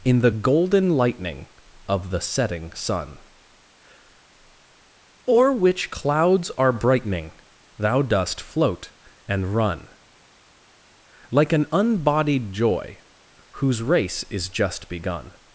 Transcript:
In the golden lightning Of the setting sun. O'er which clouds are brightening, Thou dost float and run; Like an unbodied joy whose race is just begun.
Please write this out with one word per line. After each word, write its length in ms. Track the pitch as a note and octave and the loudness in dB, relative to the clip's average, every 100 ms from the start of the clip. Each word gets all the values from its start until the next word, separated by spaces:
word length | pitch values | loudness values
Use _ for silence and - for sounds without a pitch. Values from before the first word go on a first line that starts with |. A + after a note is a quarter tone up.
In 160 | C3 B2 | 4 4
the 120 | A#2 | 4
golden 640 | G#2+ A#2 D3+ F#3 G3 F#3+ | 2 2 2 4 2 4
lightning 580 | D3+ B2 A#2+ F2+ C#2 - - - - - | 2 2 0 -8 -10 -16 -20 -20 -18 -4
Of 240 | F#2+ F#2 | -4 -2
the 100 | F#2 | -6
setting 500 | - - A2 E2+ E2 | -4 -4 -2 -4 -10
sun. 440 | - - F#2 D2 C2+ - _ _ _ _ _ _ - _ _ _ _ _ _ _ _ _ _ _ _ - | -8 -4 -4 -6 -16 -20 _ _ _ _ _ _ -20 _ _ _ _ _ _ _ _ _ _ _ _ 2
O'er 240 | A#3 C4 | 4 4
which 400 | B3+ F3+ F3+ - | 4 2 2 -8
clouds 640 | - C#3+ D3 F3 F#3+ E3+ | -4 -2 2 2 2 -2
are 220 | - C3 | 0 0
brightening, 580 | A#2 A#2 C3 G#2+ F2+ D#2 - _ _ _ - | 2 2 2 0 -6 -6 -18 _ _ _ -4
Thou 240 | G#2 B2+ | 0 0
dost 400 | C3 G2+ F#2 - | 2 0 0 -6
float 500 | - D#3 C#3+ F2 - _ - _ | -6 0 0 -2 -12 _ -20 _
and 300 | - G2 F#2 | -4 -2 0
run; 320 | G#2+ G#2+ D#2 - - _ _ _ _ _ _ _ _ _ _ _ - - | 0 0 -2 -10 -20 _ _ _ _ _ _ _ _ _ _ _ -20 -2
Like 220 | B2+ D3+ | 0 2
an 160 | D#3 D3 | 2 2
unbodied 800 | E3+ A3+ G#3+ D3 D3+ D3+ C#3 G#2+ | 0 0 0 0 2 0 0 -2
joy 480 | F#2+ A2+ F2+ - - - _ _ - _ | 0 0 0 -6 -16 -20 _ _ -20 _
whose 280 | - C3+ A2+ | -4 -2 0
race 400 | A2+ E3+ F#2 - - | 0 0 0 -6 -8
is 180 | G2+ F#2 | -8 -8
just 400 | - G2 - - | -4 -4 -4 -12
begun. 500 | F2 F2+ E2+ B1 - _ | -8 -6 -8 -10 -20 _